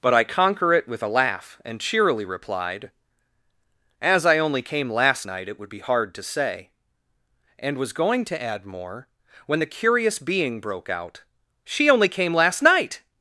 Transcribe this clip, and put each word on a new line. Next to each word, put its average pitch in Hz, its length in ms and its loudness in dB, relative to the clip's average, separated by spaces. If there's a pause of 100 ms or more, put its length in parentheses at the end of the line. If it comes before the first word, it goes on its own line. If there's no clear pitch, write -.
But 123 120 2
I 117 100 6
conquer 185 500 2
it 170 140 2
with 117 160 -6
a 107 40 -4
laugh, 113 560 -2
and 117 160 -10
cheerily 160 460 0
replied: 92 680 -6 (1080)
"As 175 240 4
I 160 140 6
only 143 240 0
came 143 280 -4
last 127 360 2
night, 92 240 -10
it 104 100 -12
would 104 100 -14
be 101 120 -14
hard 117 340 0
to 98 80 -14
say" 101 480 -6 (880)
and 139 180 -6
was 127 160 -4
going 220 340 0
to 160 140 -8
add 104 240 -8
more, 92 440 -12 (380)
when 156 140 0
the 160 60 0
curious 226 540 0
being 139 420 -4
broke 98 280 -8
out: 87 340 -8 (420)
"She - 240 2
only 220 200 6
came 180 240 -2
last 165 280 2
night!" 339 400 2 (200)